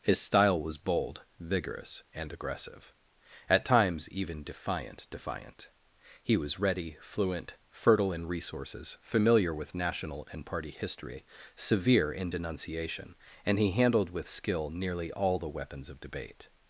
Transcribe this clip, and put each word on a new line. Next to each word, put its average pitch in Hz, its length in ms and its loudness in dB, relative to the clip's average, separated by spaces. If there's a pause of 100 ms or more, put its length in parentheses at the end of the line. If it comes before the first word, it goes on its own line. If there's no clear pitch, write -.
His 98 160 4
style 101 400 6
was 78 200 -4
bold, 76 420 -2 (180)
vigorous, 85 720 -4
and 78 220 -8
aggressive; - 640 -10 (560)
at 92 160 6
times 95 420 4
even 80 360 -6
defiant 78 680 -6
defiant. - 580 -10 (560)
He 110 140 2
was 73 200 -4
ready, 90 440 -2
fluent, 92 540 -4 (140)
fertile 101 440 4
in 82 120 -6
resources, - 760 -6
familiar 107 520 4
with 76 200 -8
national 85 580 -4
and 80 140 -10
party 78 260 -6
history, 67 540 -8 (320)
severe 92 560 4
in 90 180 -4
denunciation, 82 880 -6 (300)
and 101 120 2
he 104 140 4
handled 113 380 4
with 87 180 -6
skill 80 400 -2
nearly 87 460 -4
all 92 260 2
the 85 80 -4
weapons 71 400 -8
of 71 140 -14
debate. - 480 -12 (200)